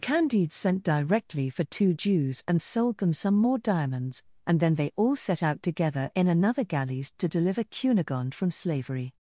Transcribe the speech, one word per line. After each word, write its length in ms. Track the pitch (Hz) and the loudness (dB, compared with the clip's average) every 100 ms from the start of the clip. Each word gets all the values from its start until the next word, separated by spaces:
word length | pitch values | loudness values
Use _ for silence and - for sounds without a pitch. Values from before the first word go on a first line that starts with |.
Candide 500 | - 320 311 214 160 | 0 0 2 2 2
sent 320 | - 190 185 | 0 0 0
directly 680 | 180 151 147 220 - 143 131 | 0 0 2 -2 -2 -4 -4
for 120 | - | -4
two 300 | - - 196 | -4 2 2
Jews 500 | 160 202 185 135 131 - | 2 0 0 0 -2 0
and 120 | 170 | 0
sold 380 | - 233 240 226 | 2 0 0 0
them 160 | 180 | 0
some 220 | 156 196 | 0 2
more 240 | 202 233 254 | 2 2 0
diamonds, 640 | 226 175 139 127 127 - - - - | 0 0 0 -2 -4 -8 -12 -10 0
and 120 | 170 | 2
then 140 | 165 | 4
they 160 | 156 147 | 2 -2
all 200 | - 233 | 0 0
set 280 | 277 - 170 | 0 0 0
out 180 | 160 147 | 0 -2
together 500 | 180 156 160 139 131 | -4 -2 -2 -2 -2
in 120 | 190 180 | 0 2
another 360 | 170 196 247 | 4 2 0
galleys 500 | 214 147 131 131 139 - | -2 -2 -2 -4 -8 -4
to 80 | 165 | -2
deliver 360 | 170 175 196 | 0 0 -2
Cunegonde 720 | 220 - 262 220 151 131 127 | -6 -4 0 0 0 -2 -4
from 160 | - 180 | -2 -2
slavery. 640 | - 175 143 127 131 127 _ _ | -2 -2 -4 -4 -6 -6 _ _